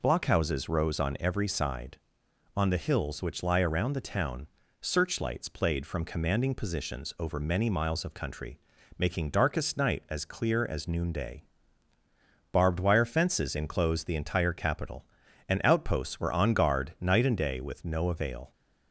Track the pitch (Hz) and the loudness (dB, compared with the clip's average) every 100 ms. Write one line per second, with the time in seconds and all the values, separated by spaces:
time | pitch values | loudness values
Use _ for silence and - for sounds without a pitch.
0 | 127 170 - 90 78 71 - 80 78 78 | 2 2 4 4 4 -2 0 2 2 0
1 | 71 67 87 98 101 - 71 62 64 - | -2 0 -2 0 -2 0 -2 -2 -10 -16
2 | _ _ _ _ _ - 98 90 - 131 | _ _ _ _ _ 0 2 2 2 0
3 | 73 73 87 - 87 90 87 80 120 139 | 0 -4 -6 -2 0 2 2 2 0 -2
4 | - 104 76 64 71 _ _ _ - 180 | -4 -4 -2 -4 -12 _ _ _ -2 0
5 | 180 - 64 - - - 87 71 69 85 | 0 -2 -4 -6 -10 0 0 0 -2 -4
6 | 82 85 82 107 135 127 92 82 - 64 | -4 -2 0 0 0 -2 -2 -4 -4 -8
7 | 67 - 82 73 76 90 117 87 80 80 | -10 -6 -4 -2 0 0 0 0 0 -2
8 | 78 - 69 - 60 65 _ _ - - | -6 -8 -8 -8 -10 -12 _ _ -20 -2
9 | 87 - 78 98 139 165 147 - 135 78 | 0 0 0 2 2 2 -4 -2 0 0
10 | _ 76 - - 113 113 120 76 87 85 | _ -6 -6 -4 0 0 0 -4 -2 -2
11 | 85 78 58 64 _ _ _ _ _ _ | 0 -2 -6 -10 _ _ _ _ _ _
12 | _ _ _ _ _ 90 92 90 95 110 | _ _ _ _ _ 4 4 4 4 4
13 | 117 160 175 - 69 76 76 - 82 82 | 4 2 2 0 -2 -2 -2 2 2 2
14 | - 80 76 92 87 85 85 76 - 67 | -2 -4 0 0 0 0 -2 -2 -6 -8
15 | _ _ _ - - 95 120 165 143 76 | _ _ _ -20 -2 2 4 4 2 0
16 | 64 - 80 82 104 98 78 67 73 - | -2 -4 -2 2 2 4 4 2 -2 -4
17 | 90 98 131 101 73 65 69 67 82 80 | 2 2 2 0 -2 -2 -6 -8 -4 -2
18 | 87 82 71 60 65 _ _ _ _ | 0 -2 -4 -6 -14 _ _ _ _